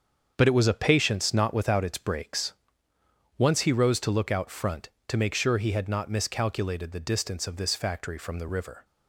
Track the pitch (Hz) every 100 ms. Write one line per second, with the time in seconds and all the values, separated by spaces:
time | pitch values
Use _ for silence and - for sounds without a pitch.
0 | _ _ _ - 127 123 110 104 - 156
1 | - 101 - 107 110 110 110 101 92 -
2 | - 78 - - - _ _ _ _ _
3 | _ _ _ - 127 160 160 120 123 120
4 | - 107 104 98 90 - 104 80 - _
5 | - 113 107 - 131 117 110 101 98 104
6 | 101 107 - - 113 - 95 90 82 90
7 | 80 110 - 90 - 87 95 - 101 87
8 | - 80 - 85 82 92 - - _ _